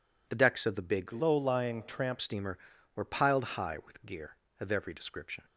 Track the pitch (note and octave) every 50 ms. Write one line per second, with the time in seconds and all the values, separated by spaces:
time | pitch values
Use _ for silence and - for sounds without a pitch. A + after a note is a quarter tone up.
0 | _ _ _ _ _ _ A#2 A2+ C3 B2 - - - A2+ G2 G2 F2+ F2 G#2 F#2+
1 | F2+ - A#2+ A#2 D#3+ E3 D3+ D3 C#3 C3 B2+ B2+ B2 A#2+ A#2 A2+ G#2 - - -
2 | C3+ B2+ B2 - - - A2+ G2+ G2 G2 F2+ - - - - - _ _ _ -
3 | G2+ - - - C#3+ C#3 C#3 C3+ B2 - - - F#2+ E2+ D#2 D2+ - - - -
4 | - G#2+ G2 E2 D2+ D2 - _ _ _ _ _ - F#2+ G#2 G2 - F#2 E2 -
5 | - - - E2 D2 - - - - _ _